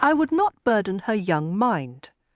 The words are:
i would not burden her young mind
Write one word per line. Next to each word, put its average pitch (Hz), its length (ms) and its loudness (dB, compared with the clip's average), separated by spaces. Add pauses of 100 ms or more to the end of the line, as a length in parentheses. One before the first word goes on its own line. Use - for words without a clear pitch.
i 285 100 4
would 302 180 2
not 381 320 0
burden 196 420 0
her 226 80 -2
young 175 420 -2
mind 156 540 -2 (260)